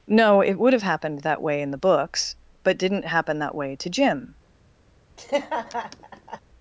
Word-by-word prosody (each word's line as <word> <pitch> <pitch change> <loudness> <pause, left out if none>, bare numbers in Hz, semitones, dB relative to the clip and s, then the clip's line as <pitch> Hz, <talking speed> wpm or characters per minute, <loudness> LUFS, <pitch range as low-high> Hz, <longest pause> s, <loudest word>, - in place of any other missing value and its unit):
No; 215 -2 +7
it 195 0 +1
would 245 +7 +5
have 255 - +4
happened 155 -5 -2
that 150 0 -2
way 145 -2 -1
in 145 - -5
the 140 - -7
books, 185 - +1 0.3
but 190 0 +2
didn't 185 0 -1
happen 160 -2 0
that 145 -2 -4
way 140 -3 -6
to 180 - -8
Jim. 275 +10 0
165 Hz, 155 wpm, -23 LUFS, 150-195 Hz, 0.3 s, No